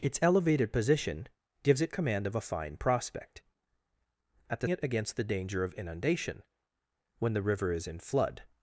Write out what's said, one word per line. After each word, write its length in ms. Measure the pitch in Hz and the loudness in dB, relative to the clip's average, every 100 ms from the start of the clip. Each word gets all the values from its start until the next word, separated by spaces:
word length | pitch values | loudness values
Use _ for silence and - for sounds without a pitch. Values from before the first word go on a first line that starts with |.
Its 180 | 139 - | -2 2
elevated 520 | 170 190 170 151 110 | 4 6 4 4 4
position 540 | 123 110 151 - 78 - _ _ _ | 2 4 2 2 -6 -10 _ _ _
gives 160 | 143 135 | 2 4
it 120 | 160 | 2
command 360 | - 147 101 98 | 0 0 0 0
of 80 | |
a 60 | 110 | -2
fine 340 | - 85 78 | -4 -6 -6
prospect, 680 | 73 127 123 - - - - _ _ _ _ _ _ _ _ _ _ _ | -2 0 0 -2 -10 -14 -20 _ _ _ _ _ _ _ _ _ _ _
at 100 | 117 | -4
the 80 | - | -2
it 120 | 180 | -2
against 320 | 139 113 107 - | -2 -2 -4 -4
the 80 | |
danger 400 | 110 98 92 98 | -2 -2 -2 -2
of 100 | 92 | -2
inundation, 720 | - 90 82 120 175 - 95 - _ _ _ _ _ _ _ | -4 -8 -4 -2 -2 -4 -10 -18 _ _ _ _ _ _ _
when 160 | 117 | -2
the 80 | 107 | 0
river 300 | 98 101 92 | 0 0 0
is 160 | 85 85 | -2 -4
in 100 | 82 | -12
flood. 440 | - 135 76 62 - _ | -2 0 0 -2 -20 _